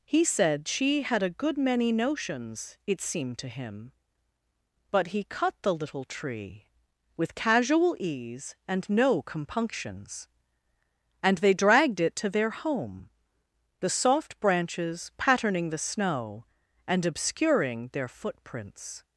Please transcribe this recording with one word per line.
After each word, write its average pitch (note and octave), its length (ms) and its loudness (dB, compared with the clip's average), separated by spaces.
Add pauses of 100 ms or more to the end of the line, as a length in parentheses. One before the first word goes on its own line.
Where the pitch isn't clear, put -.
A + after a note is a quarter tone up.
He D#4+ 180 4
said D3+ 440 2
she C#4+ 340 0
had A3+ 200 0
a F#3 80 0
good C#4 280 -2
many B3 340 2
notions, E3+ 920 -4
it G3 140 -2
seemed B2+ 380 -6
to C3 100 -10
him. A2+ 440 -10 (960)
But F#3 180 2
he G3 160 -2
cut - 380 -2
the F#3+ 120 2
little D3 300 -6
tree, G#2+ 640 -8 (480)
with E3 180 -2
casual C4+ 640 4
ease C3 580 -6 (100)
and F#3+ 220 -2
no G#3 340 4
compunctions, - 1040 -6 (920)
and F#3 160 4
they G3 160 6
dragged G#3+ 460 4
it E3 160 2
to G#3 140 -2
their G#3+ 200 0
home, A#2+ 600 -6 (680)
the F#3 100 0
soft - 500 2
branches E3+ 800 0
patterning G3 520 2
the E3+ 80 -4
snow A#2+ 680 -2 (420)
and F3+ 180 0
obscuring D3+ 880 0
their C3+ 160 -4
footprints. - 960 -12 (120)